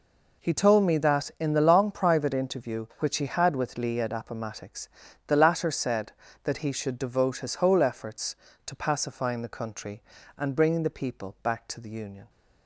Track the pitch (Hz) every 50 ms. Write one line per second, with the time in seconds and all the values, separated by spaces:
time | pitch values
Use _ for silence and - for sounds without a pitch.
0 | _ _ _ _ _ _ _ _ _ 170 160 - - 202 208 208 202 180 160 151
1 | 143 151 147 143 - - - _ 160 151 151 151 151 160 170 190 208 208 - -
2 | - 175 165 156 143 143 139 131 131 131 - 131 110 117 110 113 110 - - _
3 | - 143 - - 147 131 - 175 175 180 147 131 127 - - 123 120 117 117 120
4 | 113 113 117 113 - - 117 110 113 107 104 - - - _ - - _ _ -
5 | - - - _ _ - 147 147 156 165 165 - - 165 - - - 131 117 110
6 | 107 - _ _ - - - _ _ 147 135 - - 143 135 - - 139 127 120
7 | 135 123 120 131 131 131 131 - - 120 - - 180 185 190 180 147 127 - -
8 | - 110 - - - - - _ _ - _ _ _ - 139 _ - 160 147 -
9 | - 131 - - 135 123 120 117 117 110 - - 123 110 104 - - 104 101 107
10 | _ _ - - - - - - 147 139 131 139 160 160 165 165 160 156 _ -
11 | 143 127 - _ 101 95 - _ _ 120 117 113 _ - - 120 117 107 107 110
12 | 107 101 98 98 104 107 _ _ _ _ _ _ _